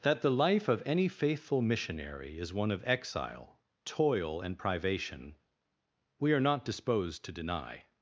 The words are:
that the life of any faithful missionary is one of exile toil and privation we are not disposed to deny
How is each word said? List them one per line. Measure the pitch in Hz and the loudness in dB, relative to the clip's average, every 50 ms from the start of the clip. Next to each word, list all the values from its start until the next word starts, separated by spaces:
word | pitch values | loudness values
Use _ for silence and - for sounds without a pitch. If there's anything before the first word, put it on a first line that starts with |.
that | - 143 151 147 | 4 2 2 4
the | - 143 | 4 2
life | 127 127 147 180 202 214 208 | 4 4 4 4 4 2 4
of | - 117 104 - | 2 0 2 2
any | 139 151 180 190 | 0 2 2 2
faithful | 180 - - 151 147 156 147 - - 143 131 | 0 0 0 0 0 0 -2 -2 -2 0 2
missionary | 120 110 117 107 - - 80 80 73 73 73 67 67 69 78 82 | 2 2 0 0 -2 -4 -6 -6 -6 -8 -8 -10 -10 -10 -6 -6
is | 87 82 90 | -6 -4 -2
one | 101 104 107 | 0 0 0
of | 101 92 - | 0 0 2
exile | 123 127 127 - - - 78 65 60 58 60 60 - - _ _ _ _ _ _ | 0 0 0 0 -6 -4 -4 -4 -4 -8 -12 -16 -18 -20 _ _ _ _ _ _
toil | - - - 156 147 131 98 85 78 78 85 | -8 0 2 2 2 2 2 0 -2 -4 -4
and | 92 90 92 | -4 -6 -8
privation | - - 101 92 87 - 95 98 90 - - 85 65 64 71 78 _ _ _ _ _ _ _ _ _ _ _ _ _ _ _ _ _ | -4 -2 -2 -2 0 0 0 -2 -2 -4 -8 -10 -12 -14 -16 -16 _ _ _ _ _ _ _ _ _ _ _ _ _ _ _ _ _
we | 143 151 | 2 4
are | 151 135 | 4 6
not | 131 143 143 131 - | 6 4 2 2 -2
disposed | - 107 - _ - 120 107 92 85 78 - - | -6 -6 -2 _ 2 2 2 2 0 -4 -8 -12
to | - | -10
deny | 78 85 80 85 87 80 65 58 58 - - _ _ _ | -8 -6 -4 -4 -4 -4 -4 -8 -12 -14 -16 _ _ _